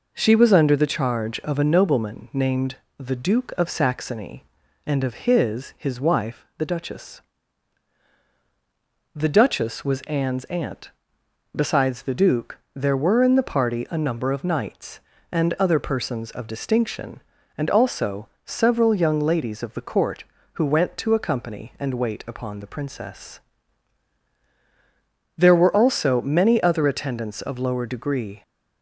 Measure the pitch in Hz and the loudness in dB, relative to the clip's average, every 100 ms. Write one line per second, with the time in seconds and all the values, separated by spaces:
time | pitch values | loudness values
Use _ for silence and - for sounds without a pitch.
0 | _ - - 220 233 185 151 143 147 - | _ -2 4 6 8 8 6 4 2 0
1 | 131 120 110 110 - 139 147 170 190 131 | -2 0 -4 -6 -4 0 2 4 4 2
2 | 107 110 120 135 131 131 131 - _ - | 0 -8 -8 -2 0 0 -2 -6 _ -14
3 | 127 127 143 233 - - 170 - 135 127 | -6 -4 0 0 0 -2 -2 2 0 0
4 | - 113 85 135 _ _ _ _ - 143 | -8 -8 -8 -12 _ _ _ _ -2 0
5 | 127 - - 247 117 117 - _ 143 123 | 0 -2 2 2 2 -2 -8 _ -6 -2
6 | 147 147 107 - _ - 120 85 - - | 0 0 -2 -10 _ -8 -6 -6 -6 -14
7 | - - _ _ _ _ _ _ _ _ | -14 -20 _ _ _ _ _ _ _ _
8 | _ _ _ _ _ _ _ _ _ _ | _ _ _ _ _ _ _ _ _ _
9 | _ 147 151 170 262 - 117 - 139 135 | _ -4 4 6 4 2 -4 -2 -2 -2
10 | - 147 135 127 - 175 120 - - _ | -2 -2 -2 -4 -4 -6 -6 -8 -16 _
11 | _ _ _ _ _ 139 147 147 131 123 | _ _ _ _ _ -6 0 2 2 -2
12 | - 127 196 123 - - _ 139 139 135 | -6 2 2 2 -2 -20 _ -4 -2 0
13 | 156 233 254 262 262 143 123 117 - 160 | 2 4 4 2 2 0 0 -2 -4 -2
14 | 143 117 127 139 175 156 107 _ - - | -2 -2 -2 -2 -2 -2 -4 _ -20 -20
15 | _ _ _ 165 170 - 185 156 - 131 | _ _ _ 0 0 2 2 2 0 -4
16 | - 117 113 123 113 113 - 226 220 - | -4 -6 -6 -10 -8 -10 0 0 0 -4
17 | - - _ _ _ - 151 214 247 - | -10 -12 _ _ _ -6 2 2 2 0
18 | 107 98 117 _ - - 233 233 226 202 | -4 -4 -12 _ -16 0 0 4 2 2
19 | 160 151 151 170 117 107 110 - - 202 | 2 2 0 0 -2 -6 -8 -8 -2 0
20 | 123 - - _ _ - 147 156 170 - | 0 -4 -16 _ _ -2 2 2 0 -2
21 | 226 220 - 127 - 107 110 - 139 127 | 0 0 0 -4 -4 -10 -12 -6 -4 -2
22 | 120 107 - - 113 104 101 - 139 - | -2 -4 -10 -10 -8 -8 -10 -8 -10 -10
23 | 101 - - - _ _ _ _ _ _ | -12 -12 -20 -20 _ _ _ _ _ _
24 | _ _ _ _ _ _ _ _ _ _ | _ _ _ _ _ _ _ _ _ _
25 | _ _ _ - 180 170 180 208 247 - | _ _ _ 4 6 6 6 4 2 2
26 | 139 127 113 156 208 233 175 165 147 131 | 0 0 2 2 4 4 2 2 0 0
27 | 139 117 110 - - 123 127 127 120 120 | -6 -6 -6 -6 -8 -4 -4 -2 -4 -6
28 | 143 135 104 101 _ _ _ _ | -4 -4 -6 -12 _ _ _ _